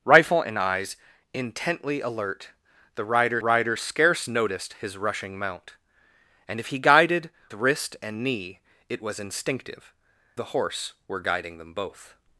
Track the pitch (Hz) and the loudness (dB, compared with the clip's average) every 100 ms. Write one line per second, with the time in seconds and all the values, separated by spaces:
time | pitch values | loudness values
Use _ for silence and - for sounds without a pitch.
0 | 123 156 160 170 - 107 95 92 98 - | 10 8 8 0 0 0 0 0 -4 -12
1 | - _ _ 127 123 - - 170 139 143 | -18 _ _ -6 -6 -4 -4 -4 -4 -4
2 | 113 113 101 - - _ _ _ _ - | -4 -4 -4 -6 -12 _ _ _ _ -8
3 | 107 117 120 120 113 117 117 113 - - | 2 4 4 2 4 4 2 -2 -4 2
4 | 165 170 - 117 107 92 - - 104 95 | 4 4 -2 -2 0 -4 -8 -10 -10 -4
5 | 104 101 98 95 98 87 - - _ _ | -4 -4 -10 -6 -8 -8 -16 -20 _ _
6 | _ _ _ _ - 110 - 139 139 147 | _ _ _ _ -10 -10 -6 0 8 8
7 | 165 175 165 _ _ 104 127 151 - - | 8 0 -4 _ _ 0 2 2 -4 -8
8 | 107 107 131 113 90 - _ _ _ 120 | -10 -4 -4 -4 -8 -16 _ _ _ -8
9 | 107 104 101 - - 127 - - - _ | -6 -6 -8 -6 -6 -6 -8 -18 -20 _
10 | _ _ _ - 113 143 90 - - _ | _ _ _ -12 -6 -4 -4 -6 -12 _
11 | - 95 92 90 85 82 82 85 95 - | -10 -6 -2 -4 -6 -14 -12 -8 -8 -10
12 | - - _ | -20 -20 _